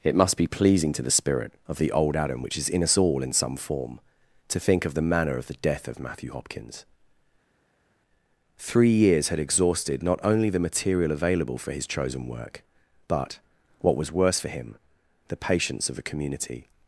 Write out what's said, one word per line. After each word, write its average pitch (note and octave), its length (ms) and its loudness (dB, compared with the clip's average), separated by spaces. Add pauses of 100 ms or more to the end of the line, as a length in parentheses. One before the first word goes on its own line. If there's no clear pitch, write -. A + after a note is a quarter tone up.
It D#2 120 2
must F2+ 240 4
be E2+ 100 2
pleasing F#2 460 4
to C2 100 -4
the B1 80 -4
spirit B1+ 440 0 (120)
of D#2 120 -8
the D2 120 2
Old D#2 260 2
Adam C2 280 -2
which - 160 -6
is D2 100 -4
in F2 140 0
us E2 160 2
all D#2+ 240 2
in C2 100 -4
some C2 240 -2
form, B1+ 440 -6 (480)
to - 120 -2
think F#2 260 4
of D2 80 -6
the D#2 80 -2
manner E2 360 0
of B1+ 80 -8
the - 80 -14
death D2 340 -4
of A#1+ 120 -10
Matthew B1+ 320 -12
Hopkins. - 540 -14 (1700)
Three A#2+ 340 4
years G2+ 380 4
had D#2+ 100 -2
exhausted D#2+ 640 0
not F2+ 200 0
only G#2+ 260 2
the F#2 100 0
material E2+ 540 0
available D#2 440 -2
for C#2 140 -8
his C#2 160 -8
chosen C2 400 -6
work, A#1 380 -12 (420)
but, C#2+ 320 -4 (400)
what E2+ 160 4
was D2 160 -4
worse F#2 300 2
for - 80 -8
him, A#1 280 -10 (520)
the - 80 -6
patience - 520 -2
of B1+ 80 -8
a - 60 -12
community. C#2 680 -8 (200)